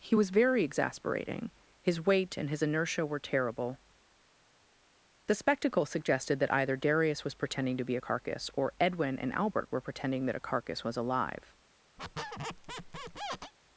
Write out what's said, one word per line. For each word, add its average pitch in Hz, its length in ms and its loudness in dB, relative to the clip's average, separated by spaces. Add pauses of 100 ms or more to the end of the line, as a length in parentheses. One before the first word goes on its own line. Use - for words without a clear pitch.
He - 120 4
was 214 160 6
very 233 340 6
exasperating. - 880 -2 (300)
His 165 240 0
weight 190 320 4
and 151 120 -2
his 151 140 0
inertia 156 420 0
were 147 140 -4
terrible. 123 600 -2 (1500)
The 208 80 4
spectacle 277 500 2
suggested 147 540 0
that 135 140 2
either 135 240 2
Darius 151 480 2
was 143 100 -4
pretending 131 420 -2
to 127 60 -2
be 123 140 -2
a 123 40 -2
carcass, - 540 -4
or 135 260 0
Edwin 165 400 2
and 135 140 -2
Albert - 380 0
were 131 100 -2
pretending 131 460 -4
that 117 80 -2
a - 40 -6
carcass - 460 -4
was 117 120 -2
alive. 117 600 -2 (2250)